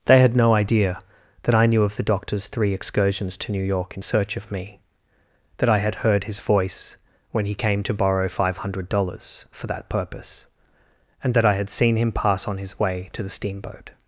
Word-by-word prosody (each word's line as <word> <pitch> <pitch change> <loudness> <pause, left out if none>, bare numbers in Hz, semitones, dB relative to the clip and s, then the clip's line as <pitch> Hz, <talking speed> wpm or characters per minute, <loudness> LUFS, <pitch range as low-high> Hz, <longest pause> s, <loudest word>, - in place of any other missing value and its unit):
They 130 - +9
had 125 -1 +6
no 115 -2 +6
idea 105 -4 +2 0.4
that 120 - +3
I 115 +1 +6
knew 115 -2 +4
of 105 0 -1
the - - -3
doctor's 100 0 -2
three 105 -4 -1
excursions 100 -1 0
to - - -3
New 95 -1 -2
York 95 -1 -3
in 95 - -7
search 105 0 +1
of 105 - -9
me; 100 +1 -8 0.8
that 125 - +1
I 105 -2 +5
had 105 +2 -2
heard 100 -3 +3
his 105 0 -2
voice, 100 -5 0 0.4
when 105 -3 -1
he 105 - -3
came 100 -1 0
to 100 - -2
borrow 95 -2 +1
five 95 -1 -1
hundred 95 -2 -6
dollars 100 -4 -3
for - - -10
that - - -7
purpose; - - -6 0.7
and 125 -1 -1
that 115 -1 +5
I 105 -2 +5
had 100 0 -3
seen 115 +1 +4
him 115 0 +1
pass 100 -2 +2
on 100 -2 -4
his 95 0 -8
way 95 -3 -2
to 110 - -6
the 95 - +1
steamboat. 100 -1 -8
100 Hz, 210 wpm, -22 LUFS, 95-110 Hz, 0.8 s, They